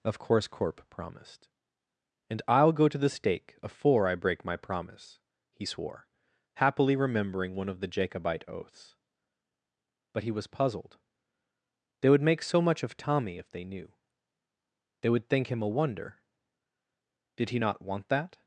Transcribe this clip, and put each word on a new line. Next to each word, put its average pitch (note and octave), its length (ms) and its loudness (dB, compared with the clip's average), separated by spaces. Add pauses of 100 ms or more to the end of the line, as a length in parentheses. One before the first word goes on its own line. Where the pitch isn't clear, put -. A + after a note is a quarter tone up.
Of A2 140 -2
course A2 300 0
Corp - 420 -8
promised. - 600 -16 (760)
"And A2 200 -8
I'll C#3 240 6
go D3+ 180 4
to D3 80 -2
the C#3 120 2
stake - 520 -2
afore A2+ 460 2
I F2+ 80 2
break F2 280 -2
my F2 140 -4
promise," - 640 -10 (320)
he - 140 -10
swore, - 440 -10 (460)
happily C#3 420 2
remembering G2+ 580 -2
one F#2+ 140 -4
of F#2 140 -8
the F#2+ 60 -4
Jacobite F2 600 -4
oaths. - 480 -16 (1200)
But G#2 100 -4
he A2+ 80 -4
was G#2 160 -6
puzzled. - 500 -4 (1000)
They C3 100 4
would C#3 120 8
make D#3 200 2
so - 200 2
much E3+ 200 0
of - 140 -8
Tommy B2+ 420 -2
if - 120 -16
they F2+ 160 -10
knew. F#2 280 -12 (1080)
They A#2 80 0
would A#2 180 2
think C3 200 2
him A#2+ 140 -4
a G#2 60 -2
wonder. A#2 520 -4 (1160)
Did A#2 140 -2
he A#2+ 100 -2
not G#2+ 240 0
want F#2+ 260 -8
that? D3 280 -2 (100)